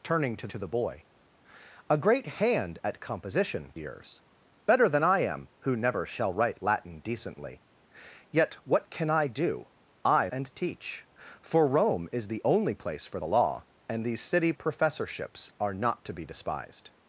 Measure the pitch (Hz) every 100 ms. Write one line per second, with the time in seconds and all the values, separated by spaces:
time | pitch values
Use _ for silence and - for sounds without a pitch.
0 | - 165 135 107 107 104 92 120 101 69
1 | _ _ _ _ - - - - _ 151
2 | 190 262 156 - 220 190 90 85 107 -
3 | - 104 98 127 202 92 69 80 73 50
4 | - - _ _ _ _ - 247 214 143
5 | 165 190 113 71 69 _ 135 120 123 101
6 | 82 - 107 92 117 - 95 104 87 82
7 | 107 117 90 73 71 64 _ _ _ -
8 | - - _ 151 160 - - 175 - -
9 | 156 160 147 113 170 - - _ _ _
10 | - 147 98 135 135 - 180 - - -
11 | - _ - - - 165 147 143 214 101
12 | 85 120 101 110 120 190 190 98 87 76
13 | - 92 80 110 85 62 - _ - 113
14 | 113 113 - 175 165 160 160 - 156 -
15 | 104 - - - - _ 104 95 117 -
16 | - 90 78 - - 76 50 - - _